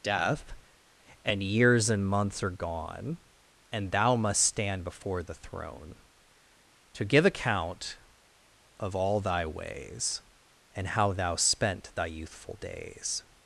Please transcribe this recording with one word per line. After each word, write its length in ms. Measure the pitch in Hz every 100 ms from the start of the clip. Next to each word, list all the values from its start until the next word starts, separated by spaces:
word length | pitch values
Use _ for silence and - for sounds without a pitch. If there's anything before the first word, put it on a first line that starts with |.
DEATH. 500 | 104 101 87 147 - - - _ _ _ - -
And 200 | - 101
years 460 | 98 107 123 120 110
and 180 | 104 98
months 340 | 101 101 -
are 100 | 98
gone, 680 | 92 85 82 80 85 117 170 _ _ _ _ _
And 200 | 113 98
thou 240 | 98 117
must 280 | 120 104 98
stand 400 | - - 101 95
before 400 | 87 - 98 90
the 120 | 85
throne, 600 | 82 - 85 80 - 78 - - _ _ _ _ _ _ _ _
To 120 | -
give 200 | 104 139
account 720 | 190 - 123 101 82 92 - - - _ _ _ _ _ _ -
of 160 | 98
all 240 | 95 95 104
thy 260 | 98 87
ways, 760 | 82 82 - - - - - - - _ _ _ _
And 120 | - 92
how 260 | 113 101
thou 220 | 95 87
spent 560 | 85 - - 107 92 -
thy 120 | - 85
youthful 500 | 80 80 - - 90
days. 640 | 92 87 82 - - - - -